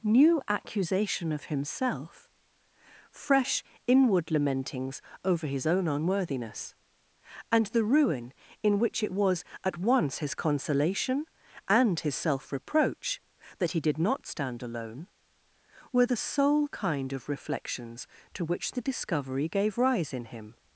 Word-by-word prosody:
New 280 +9 +6
accusation 195 -4 -1
of 150 -1 -4
himself, 150 - -4 0.8
fresh 275 -3 +2 0.2
inward 240 -10 +5
lamentings 135 -3 -1 0.2
over 175 -3 +1
his 140 -1 -2
own 180 +2 +2
unworthiness, 150 - -2 0.8
and 225 -1 +4
the 230 +1 +2
ruin 210 - +2 0.3
in 205 -1 +4
which 230 0 0
it 210 - -1
was 190 -2 +1 0.2
at 190 -2 -1
once 185 - +2
his 145 -2 -3
consolation 155 - 0 0.4
and 215 -10 +5
his 150 -3 -2
self 140 -4 -2
reproach 310 - 0 0.4
that 175 -4 +1
he 170 - 0
did 155 0 0
not 210 +12 +1
stand 125 -5 -5
alone, 120 +6 -8 0.9
were 245 0 +5
the 250 -1 0
sole 290 +4 +2
kind 140 - -3
of 135 +1 -7
reflections 120 -4 -5 0.3
to 180 - -4
which 175 +1 -2
the 250 - -4
discovery 150 - -2
gave 200 +5 0
rise 240 - +2
in 120 -2 -6
him. 115 -1 -13
175 Hz, 135 wpm, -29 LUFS, 140-230 Hz, 0.9 s, New